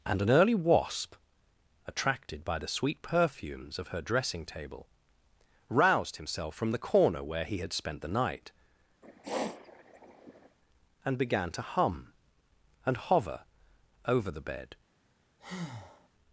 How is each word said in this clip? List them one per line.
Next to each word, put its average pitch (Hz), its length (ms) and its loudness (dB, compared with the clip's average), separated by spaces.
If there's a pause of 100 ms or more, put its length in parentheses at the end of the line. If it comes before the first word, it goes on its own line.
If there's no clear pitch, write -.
And 98 160 0
an 101 100 4
early 190 240 8
wasp, 160 580 2 (720)
attracted - 580 -4
by 82 140 -2
the 80 100 -6
sweet - 340 -4
perfumes 73 760 -2
of 90 120 -8
her 87 120 -4
dressing 90 440 -2
table, 69 420 -12 (800)
roused 139 480 4
himself 80 400 -6
from 113 180 -2
the 117 120 -2
corner 107 400 4
where 80 220 -2
he 98 120 -4
had 87 160 -6
spent 76 280 -6
the 76 60 -8
night, 98 440 -2 (2500)
and 135 120 0
began 120 340 0
to - 100 -8
hum 98 520 0 (720)
and 131 120 2
hover 92 460 0 (640)
over 120 240 2
the 76 100 -8
bed. 65 340 -10 (1600)